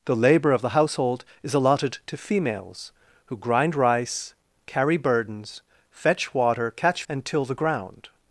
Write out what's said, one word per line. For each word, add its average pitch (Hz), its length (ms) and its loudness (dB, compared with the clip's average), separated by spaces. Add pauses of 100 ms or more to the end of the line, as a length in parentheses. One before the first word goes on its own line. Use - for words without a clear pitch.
The 131 100 0
labor 143 360 4
of 123 100 2
the 120 80 -2
household 127 540 0 (200)
is 127 100 -6
allotted 139 520 2
to - 100 -10
females, 110 760 -4 (340)
who 127 100 -8
grind 131 400 2
rice, 123 580 0 (320)
carry 143 300 0
burdens, 117 640 -2 (300)
fetch - 420 0
water, 120 360 2
catch - 380 -2
and 139 160 -6
till 143 200 -2
the 123 100 -4
ground. 135 540 -4 (220)